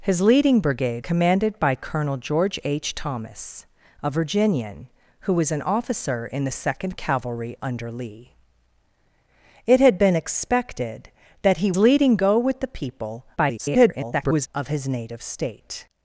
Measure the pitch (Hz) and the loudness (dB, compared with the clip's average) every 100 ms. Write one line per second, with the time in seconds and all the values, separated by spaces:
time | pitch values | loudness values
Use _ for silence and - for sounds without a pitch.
0 | - 175 202 262 277 240 151 127 127 117 | 0 4 6 6 4 2 2 0 -2 -4
1 | - 170 175 190 220 208 147 131 - 156 | -2 2 2 2 0 0 0 0 -4 -4
2 | 147 135 - 151 190 - 143 147 - - | -2 -4 -2 0 0 -2 -4 -4 -6 -8
3 | 156 123 110 - - - - _ _ _ | -6 -6 -10 -12 -12 -12 -16 _ _ _
4 | 147 143 156 202 214 151 107 139 - _ | -4 -2 0 2 2 0 -4 -12 -18 _
5 | _ _ - 175 156 151 - 214 240 233 | _ _ 0 0 2 -2 -2 -2 -2 -4
6 | - 120 117 139 135 - 147 135 185 - | -2 -4 -4 -4 -2 -2 -4 -4 -6 -6
7 | - 135 123 117 117 - 135 120 117 120 | -2 -2 -2 -6 -8 -6 -6 -6 -8 -8
8 | 120 107 120 _ _ _ _ _ _ _ | -10 -12 -20 _ _ _ _ _ _ _
9 | _ _ _ _ _ _ - 247 269 180 | _ _ _ _ _ _ 2 6 6 6
10 | 196 170 - - - 247 247 - 117 110 | 4 4 0 -6 0 -2 -2 -8 -8 -8
11 | - _ _ _ 190 156 196 180 220 277 | -18 _ _ _ 0 2 0 4 6 6
12 | 269 202 190 220 254 262 262 - 127 _ | 4 4 4 2 0 -2 -6 -6 -8 _
13 | 110 120 - - 147 113 - 240 233 170 | -10 -10 -12 -2 0 0 -2 4 4 4
14 | 120 135 135 156 135 139 139 151 135 127 | -4 -2 0 0 -2 -6 -4 -4 -2 -4
15 | 113 120 - - 135 104 _ - - _ | -6 -12 -12 -6 -6 -8 _ -16 -16 _